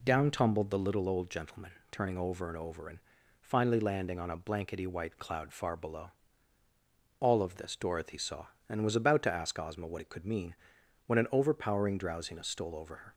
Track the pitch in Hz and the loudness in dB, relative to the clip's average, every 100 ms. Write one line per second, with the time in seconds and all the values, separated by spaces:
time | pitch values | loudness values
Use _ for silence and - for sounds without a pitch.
0 | 131 131 143 - 117 107 98 101 95 101 | 6 6 4 6 4 4 2 2 2 2
1 | 92 92 90 82 78 - 107 - _ - | 2 0 -2 -6 -8 -12 -16 -18 _ -4
2 | 98 90 90 90 85 82 82 80 80 82 | -2 0 -2 -2 -6 -6 -8 -8 -12 -14
3 | _ _ _ _ - 127 123 113 107 98 | _ _ _ _ 2 4 6 4 2 0
4 | 92 90 87 85 90 104 95 95 92 87 | -2 -4 -4 -6 -2 -2 -2 -4 -4 -4
5 | 82 - - 82 76 - 90 85 82 80 | -6 -8 -6 -6 -6 -6 -4 -4 -8 -10
6 | 90 _ _ _ _ _ _ _ _ _ | -12 _ _ _ _ _ _ _ _ _
7 | _ _ 127 117 95 95 - - 90 85 | _ _ 4 6 4 -4 -10 -4 0 0
8 | - 76 - 76 - _ - 107 107 113 | -4 -8 -6 -8 -12 _ -6 0 2 4
9 | 120 151 104 87 82 - 80 80 82 82 | 4 4 2 -2 -4 -4 -6 -6 -6 -8
10 | - 85 92 110 87 - - _ _ _ | -8 -8 -4 -4 -4 -12 -20 _ _ _
11 | - 117 117 135 139 147 110 101 101 98 | 2 2 4 4 4 2 2 2 2 0
12 | 90 82 - 82 - - 85 78 80 - | -2 -4 -6 -8 -8 -6 -6 -6 -10 -14
13 | - | -14